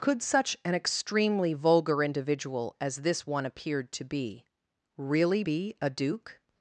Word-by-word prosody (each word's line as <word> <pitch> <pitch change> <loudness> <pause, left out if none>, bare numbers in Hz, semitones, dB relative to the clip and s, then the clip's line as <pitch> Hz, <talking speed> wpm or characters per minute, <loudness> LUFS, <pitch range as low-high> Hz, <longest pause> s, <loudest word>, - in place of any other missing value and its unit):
Could 275 -4 +1
such 270 -2 +3
an 175 - 0
extremely 200 0 +2
vulgar 160 0 +4
individual 140 -4 -2
as 140 -1 -2
this 170 +3 -1
one 145 -2 -2
appeared 135 -1 -5
to - - -6
be 130 -6 -6 0.5
really 170 +9 +2
be 190 +2 -2
a 145 - +1
duke? 140 +10 -4
150 Hz, 145 wpm, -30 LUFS, 140-175 Hz, 0.5 s, vulgar